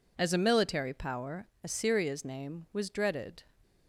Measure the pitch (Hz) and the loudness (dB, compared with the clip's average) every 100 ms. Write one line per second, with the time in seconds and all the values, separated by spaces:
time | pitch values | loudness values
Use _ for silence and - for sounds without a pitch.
0 | _ - 175 180 208 233 202 160 131 131 | _ -2 2 4 6 6 4 0 -4 -4
1 | 143 123 131 170 - _ - - 220 220 | -4 -4 -4 -8 -10 _ -8 -2 2 4
2 | 156 143 139 131 139 165 165 202 196 - | 2 -2 -6 -8 -8 -10 -6 -6 -4 0
3 | 208 151 - - - _ _ _ | 0 0 -8 -14 -20 _ _ _